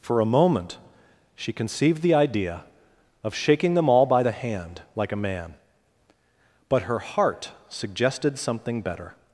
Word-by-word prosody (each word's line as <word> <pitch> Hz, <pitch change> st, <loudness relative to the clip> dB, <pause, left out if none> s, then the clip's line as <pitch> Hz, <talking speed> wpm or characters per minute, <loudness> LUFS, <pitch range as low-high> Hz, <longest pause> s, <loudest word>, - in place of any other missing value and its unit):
For 120 Hz, -, 0 dB
a 110 Hz, -, +3 dB
moment 125 Hz, -, +3 dB, 0.6 s
she -, -, -7 dB
conceived 150 Hz, +8 st, 0 dB
the 175 Hz, -1 st, +4 dB
idea 105 Hz, -, +1 dB, 0.6 s
of -, -, -6 dB
shaking 160 Hz, +4 st, +3 dB
them 170 Hz, -2 st, +3 dB
all 125 Hz, +1 st, +7 dB
by 125 Hz, -2 st, +4 dB
the 120 Hz, -2 st, +1 dB
hand 100 Hz, -7 st, -8 dB
like 105 Hz, -2 st, -3 dB
a 105 Hz, -, -4 dB
man. 90 Hz, -6 st, -6 dB, 1.1 s
But -, -, +2 dB
her -, -, -3 dB
heart -, -, -1 dB, 0.2 s
suggested 130 Hz, +7 st, -2 dB
something 120 Hz, -3 st, -4 dB
better. 90 Hz, -3 st, -9 dB
120 Hz, 150 wpm, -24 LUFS, 100-145 Hz, 1.1 s, all